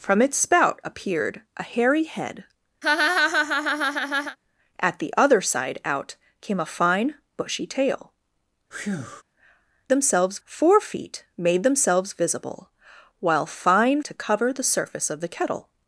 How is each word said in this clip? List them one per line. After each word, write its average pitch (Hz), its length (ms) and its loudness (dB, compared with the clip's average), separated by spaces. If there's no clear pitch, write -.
From 196 180 2
its 277 160 2
spout - 480 2
appeared - 600 -6
a - 60 -10
hairy 269 420 0
head; - 400 -10
at 180 200 0
the - 180 -6
other 240 240 6
side - 420 -4
out 139 320 -6
came 190 220 -4
a - 140 -8
fine 190 400 2
bushy - 320 -6
tail; - 460 -4
themselves, 190 560 2
four 381 360 4
feet - 440 -10
made 175 240 2
themselves 202 520 2
visible, - 580 -6
while 156 260 2
fine 240 580 2
to - 100 -12
cover 240 400 0
the 262 100 -6
surface - 460 -2
of 151 100 -6
the 170 80 -6
kettle. - 400 -6